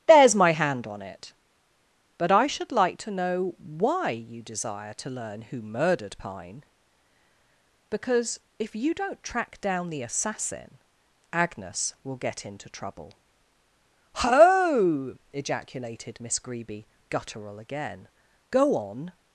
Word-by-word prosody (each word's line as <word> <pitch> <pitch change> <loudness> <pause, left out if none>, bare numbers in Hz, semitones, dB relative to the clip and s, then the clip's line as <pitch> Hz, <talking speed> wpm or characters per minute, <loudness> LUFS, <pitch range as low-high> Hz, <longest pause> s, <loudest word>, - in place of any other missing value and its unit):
"There's 280 -8 +11
my 180 -4 +7
hand 145 -8 0
on 105 -1 -11
it. 95 - -15 0.8
But 170 +2 0
I 205 +7 +7
should 350 +3 -5
like 190 -9 +3
to 220 - -9
know 180 -1 -2
why 200 - -1
you 115 0 -10
desire 105 -1 -7
to - - -10
learn 115 -4 -10
who 120 +3 -11
murdered 115 - -1
Pine." 95 - -14 1.3
"Because 240 +2 -1 0.2
if 220 0 -6
you 290 +10 -1
don't 390 +1 -7
track 235 -2 -6
down 180 -3 -3
the 150 -5 -7
assassin, 215 - -4 0.5
Agnes 170 0 -1
will 135 -1 -8
get 125 - -7
into 100 -1 -15
trouble." - - -13 1.0
"Ho!" 250 - +6
ejaculated 120 -5 -8
Miss 120 -1 -1
Greeby, 110 -3 -12 0.2
guttural 105 -2 -8
again. 140 +7 -9 0.4
"Go 275 +2 +4
on." 125 - -8
155 Hz, 125 wpm, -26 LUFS, -, 1.3 s, There's